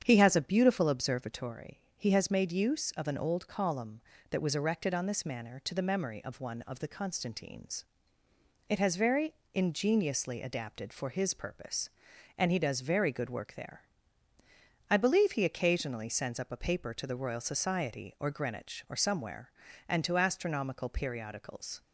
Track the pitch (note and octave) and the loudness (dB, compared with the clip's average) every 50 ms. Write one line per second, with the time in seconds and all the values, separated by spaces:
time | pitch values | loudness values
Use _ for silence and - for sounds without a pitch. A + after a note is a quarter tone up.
0 | - - A#3+ G3+ G3+ F#3+ - E3 C#3 - F3+ A3 B3+ B3+ A3+ - E3+ D3+ C#3 B2+ | 8 8 10 10 10 10 8 6 2 4 4 8 8 8 8 6 4 4 4 2
1 | - - B2+ B2 - A#2 - - C3 A#2+ A2+ A2+ - - - _ _ _ _ _ | 0 0 0 0 -2 -6 -8 -6 -8 -8 -8 -10 -14 -16 -18 _ _ _ _ _
2 | - G3+ G3 G3 F#3+ - G3 F#3+ F#3+ E3+ E3+ F#3+ G3+ A#3+ D4+ D4+ - - - - | 2 4 4 4 4 4 2 0 0 0 0 0 2 2 0 0 -4 -6 -6 -4
3 | D3+ D3 C#3+ - - D#3 E3+ F3+ - - - - G3+ F3 D3+ C3 A#2 A2 G#2+ A2+ | -4 -4 -2 -2 0 0 -2 -2 -4 -8 -4 -2 0 0 0 -2 -6 -8 -12 -16
4 | _ - - - _ _ - D3 D#3 D3 C#3 D3+ C#3+ D#3+ E3+ - - F#3+ F3+ F3 | _ -20 -20 -20 _ _ -4 -2 -2 0 -2 0 0 -2 -2 -2 -2 -2 -2 0
5 | F3+ G3 G3+ - - D#3 C3 A#2+ A#2 A#2 B2 C3+ _ - F3 F#3+ F#3 F#3 G3 G3+ | -2 -2 -4 -4 -4 -6 -6 -6 -8 -10 -14 -10 _ -4 -4 -2 0 0 0 0
6 | D#3+ A#2+ A2 G#2 - - B2 - B2+ A#2+ A#2 A#2 - - C3 - - - - - | -2 -4 -8 -8 -10 -10 -8 -8 -8 -8 -8 -8 -8 -10 -8 -8 -8 -10 -6 -6
7 | G3+ F#3 - - - B2 G#2+ - - - - A1+ - - - - - _ _ _ | -6 -6 -4 -6 -6 -8 -8 -10 -12 -12 -14 -14 -12 -12 -12 -12 -12 _ _ _
8 | _ _ _ _ _ _ _ _ _ _ _ _ _ _ G#3 F#3+ G3 F#3+ E3 F3+ | _ _ _ _ _ _ _ _ _ _ _ _ _ _ 0 2 2 0 2 2
9 | A3 A#3+ B3+ C#4+ D#4 D#4 _ _ _ _ - F#3+ F#3 F3+ D3+ - - G#3 A3+ A3 | 2 2 2 2 0 -2 _ _ _ _ -2 0 0 0 0 0 2 4 4 4
10 | F#3 D3 C3+ - - - B2 A2+ F#2+ B2+ - A#2+ A2+ G#2+ _ - G#2+ - - - | 2 2 -2 -2 -4 -6 -6 -6 -6 -6 -6 -6 -6 -6 _ -10 -10 -10 -6 -6
11 | C#3 C3 - F3+ G3 F3+ - - - - - - - - - - - - _ _ | -6 -4 -2 -2 -2 -2 -2 -6 -8 -10 -10 -14 -12 -8 -6 -6 -8 -8 _ _
12 | - - - - - - _ - F#3 F3 F3 F#3 D#3 C#3+ C3+ B2+ B2+ C#3+ E3+ G#3 | -20 -20 -20 -20 -20 -20 _ 0 2 2 4 2 2 2 0 -2 -2 0 0 2
13 | G#3 D#3 B2 - A#2+ A#2+ B2 A#2 G#2+ - - - - - - - _ _ _ _ | 2 0 0 -2 -4 -4 -4 -8 -8 -8 -10 -14 -14 -14 -14 -20 _ _ _ _
14 | _ _ _ _ _ _ _ - _ _ - - - _ _ _ _ _ G#3 G3+ | _ _ _ _ _ _ _ -20 _ _ -20 -20 -20 _ _ _ _ _ 2 4
15 | G#3 B3+ D4+ G4 G#4 - - A#3 F#3+ D#3+ - - F3+ F3 F3 E3+ - D3 B2 A2 | 4 6 6 6 6 4 4 2 0 0 0 2 4 4 4 4 0 -4 -4 -4
16 | A2 A#2 - - C#3+ B2 A#2+ - B2 _ B2 - - - C3+ B2+ - A#2+ A2+ - | -6 -4 -2 -2 -2 -2 -2 -6 -6 _ -6 -4 -2 -2 -2 0 -2 -6 -6 -6
17 | - B2+ B2 B2 C3+ B2+ A#2 A#2 - - D3 - - F#3+ F#3+ F#3 D#3 A#2 - A2 | -6 -6 -4 -4 -2 -4 -4 -4 -4 -4 -4 -2 -2 0 0 -2 -2 -4 -6 -8
18 | G2+ F#2+ - _ C#3+ D3 C#3+ - D3 B2 G#2+ - - - - - - - C#3+ - | -12 -12 -10 _ -4 -4 -2 -2 -4 -4 -4 -6 -10 -12 -14 -14 -10 -8 -2 0
19 | - G3+ G3+ E3 A#2 G2+ C2+ G#1+ B2 _ _ _ - - - - _ - - E3 | 0 0 0 -2 -4 -6 -8 -10 -14 _ _ _ -20 -20 -20 -20 _ -2 0 0
20 | D3 - F3 F3+ F#3 F#3+ - - - E3+ D#3 C#3 C#3 C3+ B2+ - C3 A#2+ - - | 2 2 2 2 2 2 0 -2 -4 -4 -2 -2 -2 -4 -4 -6 -6 -4 -4 -4
21 | D3 C3 A#2+ A#2 A2 G#2+ G#2+ G#2 - - - - - - - - _ _ | -4 -4 -4 -6 -8 -10 -10 -12 -12 -12 -14 -12 -12 -12 -12 -14 _ _